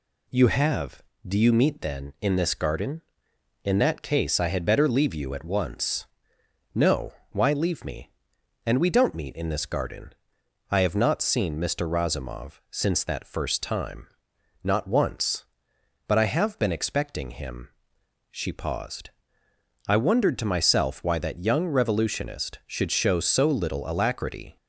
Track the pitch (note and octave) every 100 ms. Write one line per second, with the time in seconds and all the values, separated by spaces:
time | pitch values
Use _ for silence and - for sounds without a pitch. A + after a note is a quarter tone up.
0 | _ _ _ B2 B2 B2+ D3+ A2 C#2 -
1 | - _ F#2+ G2+ A#2 A2+ C#3+ D3 D2+ C#2
2 | C#2 - G#2 F#2 F2 - D#2+ D#2 A2 D#3+
3 | _ _ _ _ _ _ G2+ G2 C#3 -
4 | - D3 D2+ - E2+ F2+ F2 A#2 D3+ A#2+
5 | D3 D#2+ C2+ C#2 E2 G2+ D2 A1 - -
6 | - _ _ _ _ _ _ A2 D#3+ A#2
7 | A1 - _ G2 B2 D3 E3+ D#3+ D2 A1+
8 | A#1+ _ _ _ _ _ - B2+ F3 A#3
9 | C4 E2 C#2+ - E2 D2+ - C#2+ C2 G#1
10 | - - _ _ _ _ _ G2+ F#2 G2
11 | B2 D3+ - C3 F2+ D2+ E2+ - E2 E2+
12 | E2+ D2+ B1+ A1 C2 - _ - G#2 F2+
13 | - C#2+ - E2 C#2 - - G#2 A#1+ G1+
14 | - _ _ _ _ _ F#2+ G2 F#2 A#2+
15 | G2 B1 - - _ _ _ _ _ _
16 | - G#2+ G#2+ B2 G#3+ - G2+ E2+ - C#3+
17 | D3 E2 C2 - C2+ A#1+ A#1+ _ _ _
18 | _ _ _ - - - D#2 A#1 G#1 -
19 | - _ _ _ _ _ _ _ - G#2+
20 | C3 B3 G3+ B2+ A2 F2+ - A2+ C#2 -
21 | F2 E2 D#2 D#2+ F#2+ C3+ F3+ C3+ A#2 G#2
22 | A2+ - A1+ G1+ - - _ - F2 -
23 | G#2+ F2+ - - D3+ C3 E2+ C#2+ C#2+ E2+
24 | A2+ - C2+ A1+ G#1+ _